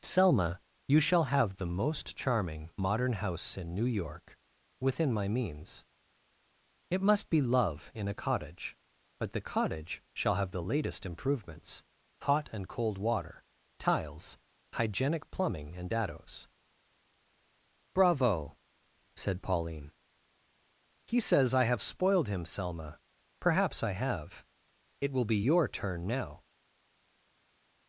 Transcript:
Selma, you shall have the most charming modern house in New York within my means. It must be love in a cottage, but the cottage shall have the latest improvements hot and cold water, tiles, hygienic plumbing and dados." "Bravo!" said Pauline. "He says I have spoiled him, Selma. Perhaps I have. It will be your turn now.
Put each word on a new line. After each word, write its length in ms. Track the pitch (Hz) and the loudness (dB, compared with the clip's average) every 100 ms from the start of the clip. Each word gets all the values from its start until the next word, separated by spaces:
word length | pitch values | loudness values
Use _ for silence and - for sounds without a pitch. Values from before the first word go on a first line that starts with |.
Selma, 580 | - 180 190 120 85 90 _ _ - | 0 4 6 6 4 -2 _ _ 2
you 120 | 147 | 4
shall 260 | 147 180 | 6 2
have 320 | 139 139 107 95 | 4 2 0 -2
the 100 | 87 | -2
most 480 | 87 127 160 - | 0 0 -2 -8
charming 560 | - - 117 90 78 80 | -6 0 0 0 -4 -8
modern 380 | - 95 110 127 | -2 0 2 0
house 420 | 104 104 85 - | 0 -2 -2 -4
in 200 | - 85 | -4 -4
New 100 | 90 | -2
York 520 | 123 110 80 80 - - _ _ _ _ | 0 0 -4 -8 -16 -20 _ _ _ _
within 340 | 131 - 151 | -2 0 0
my 140 | 107 98 | 2 0
means. 580 | 117 104 76 - - _ _ _ _ _ _ _ _ _ _ _ | 0 -2 -6 -12 -14 _ _ _ _ _ _ _ _ _ _ _
It 140 | 190 | 0
must 260 | 196 208 - | 4 2 4
be 100 | 160 | 2
love 520 | 127 123 95 73 - | 4 4 2 -2 -10
in 140 | 113 101 | -4 -4
a 80 | |
cottage, 600 | 101 - 120 76 87 - - _ _ _ _ | -2 -2 -2 -4 -10 -12 -12 _ _ _ _
but 120 | 110 | -4
the 100 | 104 | -4
cottage 600 | - 220 208 82 78 - _ | -2 -2 -2 -4 -8 -12 _
shall 240 | - 113 | -2 0
have 160 | 101 95 | 2 0
the 120 | 90 | -2
latest 440 | 87 143 117 - 92 | -2 0 -2 -4 -8
improvements 760 | 85 131 139 92 78 - - _ _ _ _ | -2 0 -2 -4 -12 -10 -12 _ _ _ _
hot 280 | - 147 147 | 2 2 0
and 160 | 104 92 | -6 -6
cold 300 | - 113 95 | -2 -2 0
water, 460 | 107 95 78 - _ _ _ _ | 0 0 -4 -14 _ _ _ _
tiles, 600 | - 151 76 78 - - _ _ _ | 0 0 -2 -8 -12 -14 _ _ _
hygienic 560 | - 113 101 135 165 - | -2 0 0 0 -2 -6
plumbing 440 | - 180 90 76 87 | -4 -2 -2 -8 -8
and 140 | 90 | -4
dados." 580 | 113 98 87 - - - _ _ _ _ _ _ _ _ _ _ _ _ _ _ | -2 -2 -6 -12 -16 -16 _ _ _ _ _ _ _ _ _ _ _ _ _ _
"Bravo!" 640 | 185 185 147 123 85 71 - _ _ _ _ _ - | 4 4 6 2 2 -2 -12 _ _ _ _ _ -6
said 260 | - 90 | -2 -2
Pauline. 500 | - 90 82 80 73 _ _ _ _ _ _ _ _ _ _ _ - | 0 0 0 -6 -10 _ _ _ _ _ _ _ _ _ _ _ -2
"He 100 | 240 | 0
says 360 | - 160 127 | 4 4 6
I 100 | 127 | 4
have 180 | 117 120 | 2 2
spoiled 460 | - - 185 196 113 | -2 0 2 4 2
him, 160 | 95 | 0
Selma. 560 | 87 - 90 85 76 - _ _ _ _ | -2 -2 -2 -4 -8 -12 _ _ _ _
Perhaps 420 | 175 165 202 - | 0 2 0 0
I 100 | 110 | -2
have. 540 | 95 135 92 78 - _ _ _ _ _ _ | 0 -2 -2 -6 -14 _ _ _ _ _ _
It 100 | 143 | -2
will 160 | 131 110 | 0 2
be 180 | 107 | 2
your 240 | 110 170 127 | 4 2 2
turn 400 | - 98 87 87 | -2 -4 -2 -2
now. 360 | 131 - - _ _ _ _ _ _ _ _ _ _ _ _ _ _ | -2 -4 -10 _ _ _ _ _ _ _ _ _ _ _ _ _ _